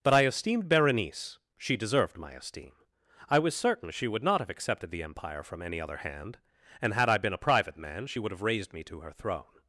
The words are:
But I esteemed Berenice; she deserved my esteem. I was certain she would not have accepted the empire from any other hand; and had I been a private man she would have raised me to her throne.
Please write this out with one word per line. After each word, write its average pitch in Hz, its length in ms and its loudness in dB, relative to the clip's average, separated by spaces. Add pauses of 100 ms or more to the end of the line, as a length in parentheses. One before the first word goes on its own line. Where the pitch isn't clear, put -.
But 135 100 6
I 139 120 8
esteemed 220 420 0
Berenice; 143 680 2 (200)
she - 200 -2
deserved 107 400 0
my 78 140 -12
esteem. 65 420 -16 (560)
I 143 80 6
was 156 180 2
certain 220 360 -2
she - 160 -4
would 110 160 -4
not 185 180 2
have 110 80 -8
accepted - 400 -6
the 82 140 -8
empire 76 400 -10
from - 180 -12
any 85 180 -6
other 76 180 -8
hand; 76 420 -10 (420)
and 110 120 0
had 120 140 4
I 110 120 6
been 101 140 0
a 90 40 -4
private 110 400 2
man 80 300 -10
she 127 120 -6
would 107 140 -4
have 90 100 -8
raised 110 300 -2
me 80 120 -12
to 80 180 -14
her 78 100 -12
throne. 87 400 -6 (160)